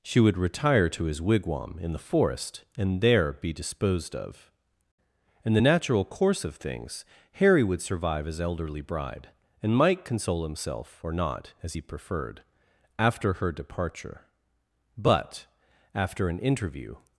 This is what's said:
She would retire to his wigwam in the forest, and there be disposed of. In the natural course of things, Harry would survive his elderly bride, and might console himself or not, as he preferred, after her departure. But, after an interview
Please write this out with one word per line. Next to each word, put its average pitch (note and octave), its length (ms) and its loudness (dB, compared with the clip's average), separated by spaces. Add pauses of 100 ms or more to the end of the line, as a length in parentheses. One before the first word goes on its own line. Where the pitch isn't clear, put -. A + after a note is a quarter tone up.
She - 160 2
would G#2+ 180 6
retire F2+ 520 2
to - 160 -4
his D2+ 160 -4
wigwam E2+ 580 -2
in E2+ 140 -4
the D2+ 60 -6
forest, - 640 -2 (140)
and F#2+ 240 0
there G2+ 320 4
be E2 200 -6
disposed F2 640 -2
of. G1+ 360 -12 (960)
In A2+ 80 4
the A2 80 8
natural C3 440 4
course - 400 0
of D2+ 120 -8
things, - 500 -10 (280)
Harry F#3+ 300 6
would F#2 180 0
survive E2 440 -2
his D#2+ 140 -6
elderly E2 420 -4
bride, C#2+ 480 -8 (320)
and A2 140 2
might F3 300 2
console F2+ 380 -2
himself D2 580 -8
or E2 100 -6
not, E2 420 -4 (100)
as - 100 -8
he D#2 100 -8
preferred, - 600 -8 (560)
after A2 360 0
her F2 180 -2
departure. - 720 -8 (720)
But, G#2 500 0 (480)
after F#2+ 340 0
an E2+ 100 -2
interview C#2 580 -4 (220)